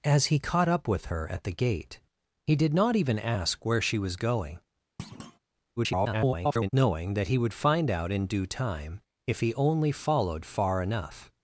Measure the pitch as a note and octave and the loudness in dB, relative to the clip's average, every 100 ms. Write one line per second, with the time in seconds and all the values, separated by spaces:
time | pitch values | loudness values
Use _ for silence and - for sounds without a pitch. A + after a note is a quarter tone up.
0 | D3 C#3+ - D3 - F3 E3+ F3 - F#2 | 4 4 4 0 2 2 2 0 0 -2
1 | - E2 D#2+ - - F2 B2 E2+ - - | -2 -6 -4 -6 -6 -2 0 0 -6 -20
2 | _ _ _ _ - D3+ D#3 D#3+ A3 A3 | _ _ _ _ 0 2 4 4 2 2
3 | C3+ G#2+ A2+ G#2+ F2 - A2 A#2 - G#2+ | 2 0 0 -2 -2 -4 0 0 0 0
4 | G2 F2 A2+ A#2+ D2 E2+ _ _ _ - | -2 -2 -2 -2 -4 -10 _ _ _ -16
5 | - - - _ _ _ _ A#2 A2+ F#2 | -16 -16 -20 _ _ _ _ -4 -2 0
6 | G#2+ G#2+ C3 E2+ A2+ A2+ G2 C3 B2+ D#2+ | 0 0 0 0 -2 0 0 2 2 0
7 | F2+ G2+ G2 B2+ A#2 - C#3+ D#3+ A2 F2 | -2 -2 2 2 0 0 0 2 2 0
8 | E2+ G2+ G2 G2+ F#2 - B2+ D#2+ D2+ F2+ | 0 0 0 0 -2 -4 -4 -4 -8 -12
9 | _ _ - A2+ A#2 C3+ C#3 D#3+ D3+ C#3 | _ _ -6 0 -2 2 2 2 0 0
10 | - D3+ F#2 D#2+ F2 - G2 F#2 F#2 A2 | 0 2 2 -2 -6 -2 0 0 0 -2
11 | E2+ - - _ | -4 -12 -20 _